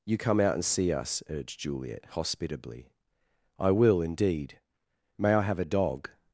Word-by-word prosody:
"You 110 Hz, +1 st, 0 dB
come 105 Hz, -2 st, +1 dB
out 100 Hz, -1 st, +4 dB
and 85 Hz, -, -3 dB
see 90 Hz, 0 st, +3 dB
us," 65 Hz, -6 st, -2 dB
urged 70 Hz, -5 st, -8 dB
Juliet, 70 Hz, -3 st, -7 dB
hospitably. 60 Hz, -, -6 dB, 0.7 s
"I 95 Hz, -, +2 dB
will, 105 Hz, -2 st, +6 dB
indeed. 80 Hz, -4 st, -2 dB, 0.6 s
May 105 Hz, +1 st, +4 dB
I 105 Hz, -, +5 dB
have 100 Hz, -2 st, -2 dB
a 90 Hz, -, -1 dB
dog?" 95 Hz, -10 st, -1 dB
90 Hz, 160 wpm, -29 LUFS, 75-105 Hz, 0.7 s, will